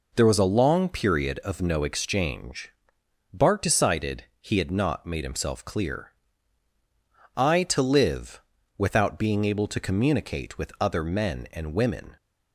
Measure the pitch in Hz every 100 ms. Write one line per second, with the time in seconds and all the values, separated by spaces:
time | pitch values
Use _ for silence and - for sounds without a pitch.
0 | _ - 113 104 95 107 135 175 185 -
1 | 110 78 67 67 - 95 90 78 73 -
2 | - 101 82 52 55 - - _ _ _
3 | _ _ _ 95 151 202 170 - 120 82
4 | 73 64 - _ - 101 76 95 92 -
5 | 85 80 67 67 76 65 - 107 85 -
6 | - _ _ _ _ _ _ _ _ _
7 | _ _ - - 139 175 180 - 131 143
8 | 101 65 58 - _ _ _ - 98 113
9 | 101 - 110 104 104 104 104 - - 95
10 | 131 131 - 73 62 - 78 - 101 87
11 | 80 98 107 64 60 85 78 80 123 85
12 | - - _ _ _